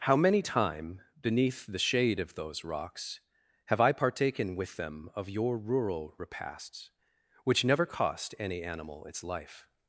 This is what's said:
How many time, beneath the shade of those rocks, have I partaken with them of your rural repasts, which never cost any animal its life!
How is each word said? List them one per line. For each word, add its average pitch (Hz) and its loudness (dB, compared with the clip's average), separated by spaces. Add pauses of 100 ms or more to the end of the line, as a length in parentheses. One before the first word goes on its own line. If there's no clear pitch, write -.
How 135 6
many 190 6
time, 85 0 (180)
beneath 123 2
the 95 -6
shade 120 2
of 82 -6
those 78 -8
rocks, 80 -6 (460)
have 110 4
I 127 8
partaken 127 0
with 92 -4
them 78 -8
of 98 -6
your 113 -2
rural 104 -2
repasts, - -12 (520)
which 123 4
never 143 4
cost - -2
any 92 -4
animal 78 -8
its 78 -12
life! 87 -10 (200)